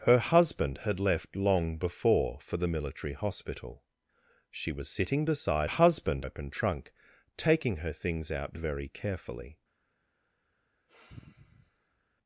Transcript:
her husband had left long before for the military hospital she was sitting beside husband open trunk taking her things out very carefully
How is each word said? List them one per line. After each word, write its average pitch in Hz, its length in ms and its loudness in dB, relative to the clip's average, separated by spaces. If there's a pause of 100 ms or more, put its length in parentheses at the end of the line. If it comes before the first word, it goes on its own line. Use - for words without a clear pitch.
her 120 120 8
husband 117 600 4
had 101 200 -2
left 92 360 0
long 90 420 2
before 78 640 2
for - 160 -6
the 87 100 0
military 73 460 -4
hospital - 720 -6 (680)
she - 220 -6
was 71 180 -6
sitting 139 360 -2
beside 80 460 0
husband 78 640 2
open 69 300 -8
trunk 82 420 -4 (420)
taking 156 420 0
her 80 160 -4
things 82 400 -4
out 71 220 -6
very 71 340 -4
carefully 71 680 -8 (2750)